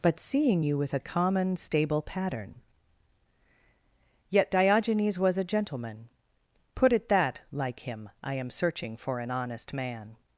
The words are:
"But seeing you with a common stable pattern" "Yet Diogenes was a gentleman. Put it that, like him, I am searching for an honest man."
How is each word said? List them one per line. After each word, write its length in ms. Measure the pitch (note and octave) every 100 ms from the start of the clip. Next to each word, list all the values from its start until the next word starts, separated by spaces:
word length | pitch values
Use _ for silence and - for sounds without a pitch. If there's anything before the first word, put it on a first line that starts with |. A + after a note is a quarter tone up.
"But 180 | E3+ D#3+
seeing 440 | - C#4 D4+ F3
you 160 | D3 C#3+
with 160 | C#3+
a 60 | C3+
common 580 | - F3 F3+ F#3+ F#3 F#3
stable 440 | - D3+ D3+ D3+
pattern" 600 | - F#3 F#3 B2 F#2+ - _ _ _ _ _ _ _ _ _ _ _ _ _ _ _ _ _
"Yet 220 | G3 -
Diogenes 680 | F#3 F#3+ G#3+ A3 G#3+ G#3 F3+
was 180 | F#3+ F#3
a 60 |
gentleman. 680 | F#3 G#3+ G#3 C3 A#2 A2 A#2 _ _ _ _ _ _
Put 180 | - B3+
it 160 | A#3 -
that, 320 | G3 C#3 - _
like 300 | C#3 C3 B2
him, 280 | - A2 G#2 _
I 120 | -
am 160 | C3+ B2+
searching 440 | - F3 - A#2
for 240 | A2+ - B2
an 120 | A#2+
honest 420 | B2+ B2 A#2 -
man." 420 | C#3 B2+ A#2 G#2+ A2+ _